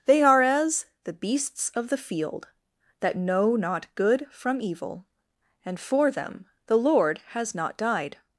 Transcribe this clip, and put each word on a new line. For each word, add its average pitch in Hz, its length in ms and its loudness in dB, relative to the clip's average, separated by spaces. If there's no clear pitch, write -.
They 294 180 6
are 269 180 8
as 294 440 2
the 165 100 -8
beasts - 640 -4
of 240 140 -4
the 277 80 0
field - 500 -6
that 190 140 -2
know 185 400 2
not 180 400 -4
good 240 360 2
from 254 300 -4
evil, 180 440 -8
and 185 140 -8
for 285 320 0
them - 340 -10
the 226 100 4
Lord 233 420 2
has 233 240 -8
not 165 240 -6
died. 196 400 -4